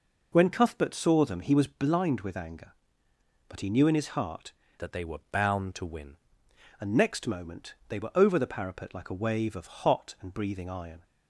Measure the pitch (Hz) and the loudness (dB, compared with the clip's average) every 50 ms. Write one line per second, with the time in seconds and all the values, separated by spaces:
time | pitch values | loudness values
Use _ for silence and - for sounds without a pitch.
0 | _ _ _ _ _ _ - 170 180 180 - - 240 226 - _ 175 - - - | _ _ _ _ _ _ 6 6 6 6 6 4 2 2 4 _ -2 -2 -2 -2
1 | - 170 160 156 147 - 95 87 92 131 143 143 139 139 _ _ 139 143 165 175 | 2 4 6 6 4 2 0 -6 2 4 4 4 4 2 _ _ 0 2 2 2
2 | 190 170 131 104 - 98 90 95 85 80 82 80 - - _ _ _ _ _ _ | 2 0 0 -2 -2 -6 -6 -6 -8 -8 -12 -14 -16 -20 _ _ _ _ _ _
3 | _ _ _ _ _ _ _ _ _ _ - - - 98 104 127 147 160 160 151 | _ _ _ _ _ _ _ _ _ _ -10 -6 -4 0 4 4 6 6 4 2
4 | 143 - - 147 110 85 - - _ - _ _ _ _ _ _ - - - 90 | -2 -2 -4 -4 -4 -4 -8 -12 _ -20 _ _ _ _ _ _ -12 -8 -8 -8
5 | 87 82 78 73 _ _ - 101 104 101 101 101 95 95 90 - 95 85 82 80 | -8 -8 -10 -12 _ _ 0 2 2 2 2 0 -2 -6 -8 -8 -8 -8 -8 -10
6 | 71 69 71 _ _ _ _ _ _ _ _ _ - - _ _ 107 101 104 139 | -12 -14 -20 _ _ _ _ _ _ _ _ _ -20 -20 _ _ -4 0 2 2
7 | 220 220 - - - 123 98 90 87 82 85 85 - - - _ _ - 117 104 | 2 2 0 -6 -6 -6 -6 -6 -8 -12 -14 -14 -16 -18 -20 _ _ -10 -8 -8
8 | 104 113 _ 180 196 214 180 175 127 - - - 98 92 90 - 92 - - 92 | -8 -2 _ 4 4 6 6 2 0 -2 -4 -8 -8 -8 -8 -10 -14 -12 -12 -12
9 | 90 - 95 92 110 113 110 110 113 110 - 92 - - - - - 160 135 - | -10 -8 -6 -2 -2 -2 0 0 -2 -4 -4 -8 -12 -12 -18 0 2 2 2 2
10 | - - - _ - 92 90 110 104 101 101 92 90 90 92 92 85 85 80 85 | -2 -16 -16 _ -14 -10 -6 -6 -4 -4 -4 -6 -8 -8 -8 -10 -10 -12 -16 -18
11 | _ _ _ _ _ | _ _ _ _ _